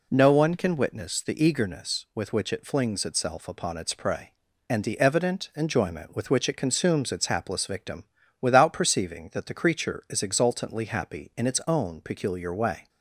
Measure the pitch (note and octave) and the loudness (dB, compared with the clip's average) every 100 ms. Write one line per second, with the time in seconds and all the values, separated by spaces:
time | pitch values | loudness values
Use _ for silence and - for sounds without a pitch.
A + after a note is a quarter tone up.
0 | _ C3 C3+ C#3+ D#3 F3 F#3 D#3+ A#2 A2+ | _ 6 8 8 4 2 0 2 -2 -2
1 | E2+ - - - D#3 C#3 G2+ D2+ - - | -8 -6 -6 2 2 2 -2 -4 -8 -8
2 | - - G#2 A2 - - - D3 A#2+ G2 | -6 -8 -2 -2 -2 -6 -2 -2 0 -2
3 | E2 - - E2 - - F2 E2 - - | -4 -4 -6 -8 -12 -8 -8 -6 -8 -4
4 | G#2 D#2+ - _ _ _ _ A2 G#2 G#2+ | -4 -4 -8 _ _ _ _ -2 0 2
5 | C3+ D#3+ F3+ F#3 - - D#3 C3+ F#2 D#2+ | 2 4 -2 -4 -10 -6 0 2 0 -4
6 | - - - B2+ - - C3+ - F#3 D#3 | -8 -8 0 0 0 -2 -2 2 2 2
7 | B2 F2+ - F2+ - F2+ - G2 - D2 | 0 -4 -2 -2 -2 -6 -4 -8 -8 -12
8 | - _ _ _ B2+ B2+ D#3+ - F3+ - | -14 _ _ _ 6 8 8 4 0 0
9 | F2+ E2 D#2+ G#2 - - - D#3 - - | -2 -8 -10 -10 -8 -2 -2 0 -6 -6
10 | _ - G2 - A#2+ - - A2 A2 G#2+ | _ -6 -4 2 2 2 -8 -6 -4 -4
11 | - D#2 - - A#2+ - - E3 F#2+ D#2+ | -6 -10 -12 -2 -2 0 0 -2 -2 -8
12 | - G#2 G#2 F2+ F2 F#2 A2+ D#2+ _ _ | -10 -4 -4 -4 -4 -2 -2 -2 _ _